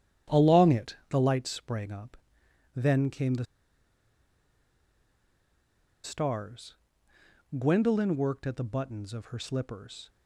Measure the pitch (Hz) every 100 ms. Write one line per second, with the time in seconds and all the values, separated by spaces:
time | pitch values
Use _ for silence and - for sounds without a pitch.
0 | _ _ - 151 151 170 180 117 - -
1 | _ 139 131 131 - - - 113 101 101
2 | 117 - _ _ _ _ _ 131 139 135
3 | 135 - 131 123 120 _ _ _ _ _
4 | _ _ _ _ _ _ _ _ _ _
5 | _ _ _ _ _ _ _ _ _ _
6 | - - 147 110 101 120 - _ _ _
7 | _ _ _ _ _ 139 135 185 233 214
8 | 208 143 139 135 135 127 120 131 135 110
9 | 98 117 - 117 - 131 127 98 - -
10 | - _